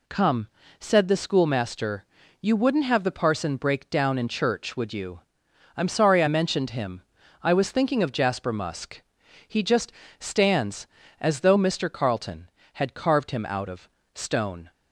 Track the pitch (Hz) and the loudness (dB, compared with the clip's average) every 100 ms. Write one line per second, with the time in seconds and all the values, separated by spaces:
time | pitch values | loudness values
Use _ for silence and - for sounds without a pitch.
0 | _ - 185 123 107 _ - _ - 214 | _ 0 0 0 -6 _ -20 _ 2 2
1 | 185 196 - 190 160 131 120 - 107 101 | 4 0 2 2 4 2 -2 -4 -6 -6
2 | _ _ _ _ 202 220 254 285 262 233 | _ _ _ _ 0 2 4 2 2 0
3 | 180 - 165 151 160 135 143 139 _ 151 | 0 0 0 2 -2 -2 -2 -2 _ 0
4 | 139 131 120 - 135 98 - - 113 107 | 0 0 -4 0 -2 -2 -6 -6 -6 -6
5 | 92 90 _ _ _ _ _ - 175 - | -8 -10 _ _ _ _ _ -6 -4 2
6 | 208 185 156 156 165 147 131 120 98 92 | 4 6 4 0 0 -2 -4 -4 -6 -10
7 | _ _ _ _ 160 180 196 262 269 254 | _ _ _ _ 0 2 2 0 0 0
8 | 160 139 127 - 127 107 87 - - - | -2 0 0 0 -4 -4 -6 -10 -16 -20
9 | _ _ _ - _ 214 196 233 - - | _ _ _ -20 _ -4 0 0 0 -16
10 | - _ - - 196 175 104 - - _ | -20 _ -4 2 4 2 0 -6 -16 _
11 | - _ 156 143 185 202 190 - 180 - | -20 _ -2 2 4 4 4 0 -6 0
12 | 135 113 - 82 87 _ _ - 143 - | 0 0 -6 -12 -16 _ _ -6 -6 -2
13 | 175 151 - 123 107 98 95 90 - _ | 2 2 2 -6 -4 -4 -6 -10 -16 _
14 | _ - - 117 104 87 85 _ _ | _ -14 -4 -2 -2 -6 -16 _ _